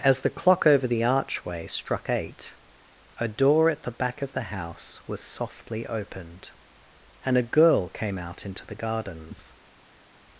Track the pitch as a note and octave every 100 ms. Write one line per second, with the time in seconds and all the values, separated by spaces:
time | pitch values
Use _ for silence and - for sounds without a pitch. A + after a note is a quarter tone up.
0 | C#3 C3 C3+ - - F#3 D3+ C#3 B2+ A#2
1 | A#2 C3+ - - - E2+ E2+ - - A2
2 | - A#2+ E2 - - - - - - -
3 | - - A#2 G#2+ C3+ D#3 D#3+ D3 - A#2+
4 | B2+ - C#3 C#3 G2 G2 E2+ E2+ - -
5 | - G#2 - - A#2 - - A2+ A#2 A2+
6 | G2 G2 E2 F2+ - - - - - -
7 | - - C3 B2+ A#2 D3+ E3 B2+ F2 -
8 | G#2+ F#2+ F2 F2 G2+ F#2+ - G#2+ A2+ A2+
9 | G#2 D#2+ D#2 - - - - - - -
10 | - - -